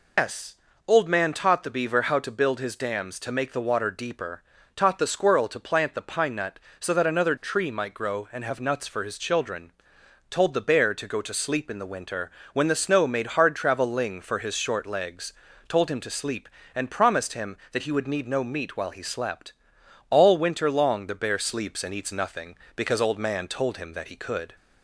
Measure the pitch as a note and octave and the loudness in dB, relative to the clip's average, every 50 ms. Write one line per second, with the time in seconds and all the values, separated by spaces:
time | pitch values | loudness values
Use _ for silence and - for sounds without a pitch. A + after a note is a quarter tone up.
0 | _ _ _ - B2+ G#2 - - - - - _ _ _ _ _ _ - G#3+ A3+ | _ _ _ 0 0 0 -6 -10 -12 -14 -16 _ _ _ _ _ _ 6 6 6
1 | G3 D#3+ F3 E3+ E3+ D#3+ D3+ - - F#3+ F3+ E3+ - C3+ A2+ B2+ B2 A#2 A#2 B2 | 6 6 4 4 4 2 0 2 4 4 4 4 0 -6 -4 -2 -2 2 2 2
2 | A#2 - D3+ C#3 - C3 A#2 - C#3 C3+ C3 A#2+ C3 B2 A2 _ C3 A#2+ A2+ G#2 | 2 4 0 0 0 -4 0 2 2 2 2 0 -4 -6 -4 _ -4 -2 -2 -4
3 | F#2+ F#2+ F#2 - - B2 B2 C3+ C3+ B2+ - C3 A#2 A#2+ A#2+ A#2 A2+ G#2 F#2+ - | -4 -6 -10 -10 -8 -4 -2 -2 -2 -2 -4 -4 0 0 0 2 0 -2 -4 -4
4 | A#2+ A#2+ A#2 - F2+ E2+ F2 - _ _ _ _ - _ _ - G3 F#3+ F#3 - | -10 -10 -8 -8 -8 -8 -8 -12 _ _ _ _ -20 _ _ 2 2 2 2 2
5 | D3+ - - - G3+ G3+ F#3+ D3 A#2 G#2+ - A#2 _ - E3 D#3+ D#3 C#3+ _ A#2+ | -2 -2 -2 2 4 6 6 6 2 0 -6 -12 _ 0 2 2 2 0 _ -8
6 | - - - E3 D#3+ C#3+ A#2 G#2+ G2 F#2+ _ - _ - - _ - - E3+ E3+ | -10 -6 -2 -2 -2 0 -2 -4 -6 -6 _ -14 _ -20 -16 _ -4 0 2 2
7 | E3 D#3+ D#3 F3 F3+ E3 D3 - - - - G3+ F#3+ D3 A2 G#2+ G#2 G#2 _ - | 2 2 2 2 2 2 0 -2 -4 -4 -2 -2 -2 -2 -2 -4 -6 -6 _ -4
8 | A2 G#2 G2+ G#2 G#2 - - B2 A#2 A#2 - - B2 C3+ C#3+ - - - - G#2+ | -4 -2 -2 -4 -6 -8 -10 -8 -6 -6 -6 -4 -2 -2 -2 -2 -4 -8 -6 -6
9 | G2 G#2 - - - - E3+ E3+ C#3 G#2+ F#2 E2+ E2+ E2+ _ _ _ _ _ _ | -6 -6 -8 -8 -2 0 0 0 0 -2 -8 -10 -10 -16 _ _ _ _ _ _
10 | - - - _ _ _ - F3 F#3 E3+ C3+ B2+ G#2 - D#3 D#3 A#2+ G#2+ G#2 - | -20 -20 -20 _ _ _ 2 2 2 4 2 -2 2 4 4 4 4 2 0 -4
11 | - G2+ - G#2+ - - G#2 - - - D3 D3+ D3+ - G#2+ G2+ G2 F#2 F#2+ F#2 | -6 -4 -4 -4 -4 -4 -4 -4 -2 0 -2 -2 -2 -6 -10 -10 -8 -8 -10 -10
12 | F2+ - G2 F#2 F2 - - - - - _ C3+ D3 D#3+ D#3 - - - F#3+ G3 | -8 -8 -6 -6 -6 -8 -12 -20 -20 -4 _ 2 2 2 2 0 2 4 6 6
13 | E3 C3 A#2+ A#2 A2+ - - E3+ E3 D#3+ D3 - - C#3+ C3 B2 B2+ A#2+ A#2+ B2+ | 6 4 2 -2 -2 0 4 6 6 6 4 2 0 0 2 2 2 0 2 -2
14 | B2 G#2+ F#2+ F2+ - - A2+ G2+ A2+ G#2+ G2 - - - A#2 G#2 - G2+ G#2 G2 | -2 -2 -4 -10 -6 -4 -4 -4 -2 -4 -4 -4 -2 -2 -2 -2 -2 -4 -6 -4
15 | F2+ F2 F2 F2 - - - - - - - - _ _ - E3+ E3+ E3 D3+ A#2 | -6 -6 -8 -12 -14 -14 -14 -18 -20 -20 -20 -20 _ _ 2 2 2 2 -2 -6
16 | - - - - - C#3+ C3 G#2 _ - _ - - - _ B2 C3 B2+ - - | -6 -8 -8 -6 -4 -4 -6 -6 _ -16 _ -20 -20 -8 _ -6 -6 -4 2 4
17 | - A#3+ G#3 - - - - A#2 G#2+ G2+ F#2 _ - - - B2+ - D3+ D3 C#3+ | 4 4 4 2 -2 -2 -6 -6 -8 -8 -8 _ -20 -6 -6 -6 -4 0 -2 0
18 | C3 C3 C#3+ D3 C3 A#2 C3+ C3+ B2+ A#2+ C3+ D3+ B2+ G#2 - - G2 F#2 - G2 | 0 0 -4 -4 -2 -2 -2 -2 -2 -2 -4 -6 -6 -6 -6 -6 -6 -6 -6 -10
19 | F2 - - - B2 G#2 E2+ _ - - _ _ _ _ _ _ _ - - - | -10 -8 -6 -4 -4 -4 -6 _ -12 -20 _ _ _ _ _ _ _ -20 -20 -20
20 | _ _ - C#3+ F3 G3+ F#3+ D#3 D#3+ F3 D#3+ - D#3+ D3 C#3 C#3+ D3 C3+ A#2 G2+ | _ _ 6 8 8 8 8 6 2 -2 0 0 0 0 2 4 4 4 2 0
21 | G2 F#2 G2+ F#2+ A2+ G#2+ G2+ G2 - - - A#2 G#2+ F#2 _ - - F2+ G2 G2+ | -2 -8 -6 -4 -2 -2 0 0 -2 -4 -4 -4 -6 -6 _ -8 -8 -6 -8 -8
22 | F#2+ - G2+ F#2+ F#2+ - - E2 E2 E2+ F2 _ - - _ - A2+ - B2 G#2+ | -8 -6 -4 -4 -4 -4 -6 -12 -14 -14 -18 _ -20 -14 _ -6 -2 -2 0 2
23 | A#2 A2 G#2+ G2+ G#2+ A2 G#2 F#2 F2+ - - - C3+ B2+ G#2+ - - E2 D#2+ E2 | 2 0 0 0 -2 -2 -2 -4 -4 -6 -4 -2 -2 -2 -2 -6 -12 -10 -10 -10
24 | D#2 - F2 _ - - A#2 F2 E2 - - _ _ _ _ _ | -12 -12 -14 _ -8 -6 -6 -6 -6 -8 -16 _ _ _ _ _